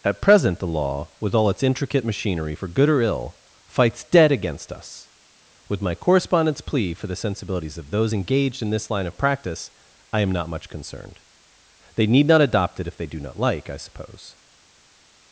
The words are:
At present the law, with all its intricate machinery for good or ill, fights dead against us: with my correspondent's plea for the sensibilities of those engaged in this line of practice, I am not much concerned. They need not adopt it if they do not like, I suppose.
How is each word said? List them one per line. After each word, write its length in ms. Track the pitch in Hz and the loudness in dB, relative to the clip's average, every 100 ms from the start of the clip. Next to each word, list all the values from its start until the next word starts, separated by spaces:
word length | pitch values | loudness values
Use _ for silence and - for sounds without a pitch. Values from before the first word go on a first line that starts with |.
At 180 | 101 101 | -2 0
present 380 | - 202 123 85 | 6 6 6 0
the 80 | 90 | -2
law, 440 | 80 71 69 76 _ | -2 -2 -4 -8 _
with 160 | 104 | 0
all 160 | 110 107 | 2 2
its 120 | 95 | 2
intricate 420 | 131 131 139 139 | 0 0 -2 -2
machinery 500 | 113 - 107 87 78 | -2 -4 -2 -2 -4
for 160 | 76 90 | -6 -4
good 220 | 87 143 | 2 2
or 100 | 147 | 4
ill, 380 | 113 73 62 - _ _ _ | 0 -2 -6 -12 _ _ _
fights 380 | - 120 - | 2 2 0
dead 260 | - 175 151 | 4 6 6
against 400 | 127 90 69 - | 4 -2 -8 -12
us: 380 | 78 - - - _ _ _ _ _ _ | -16 -14 -20 -20 _ _ _ _ _ _
with 100 | 98 | -4
my 160 | 95 85 | -4 -2
correspondent's 640 | - 185 - 170 160 143 | 2 2 2 0 0 -2
plea 340 | - 143 95 | -4 -2 -2
for 140 | 82 92 | -4 -8
the 80 | 90 | -6
sensibilities 640 | 107 95 90 92 78 80 | -6 -6 -6 -6 -6 -10
of 140 | 71 | -6
those 220 | 104 113 | -2 0
engaged 480 | 104 90 135 139 127 | -2 0 0 0 -2
in 120 | 107 | -4
this 180 | 107 - | -4 -2
line 160 | 101 90 | -4 -4
of 120 | - | -2
practice, 520 | 139 139 - 82 - _ _ _ _ | -2 -2 -6 -8 -12 _ _ _ _
I 100 | 107 | 0
am 100 | 101 | 0
not 180 | 90 82 | 0 -4
much 180 | 80 - | -8 -10
concerned. 520 | 78 69 62 50 - _ _ _ _ _ _ - | -14 -14 -14 -16 -20 _ _ _ _ _ _ -8
They 140 | - 107 | 0 4
need 180 | 127 147 | 4 6
not 160 | 160 | 6
adopt 380 | 143 104 90 - | 6 2 0 -4
it 80 | 85 | -8
if 100 | - | -8
they 80 | 80 | -10
do 140 | 78 | -8
not 180 | 71 78 | -10 -4
like, 320 | 123 80 - | -2 -2 -8
I 60 | 71 | -14
suppose. 600 | - - - - - - _ _ _ _ _ _ _ _ _ | -14 -16 -16 -18 -20 -20 _ _ _ _ _ _ _ _ _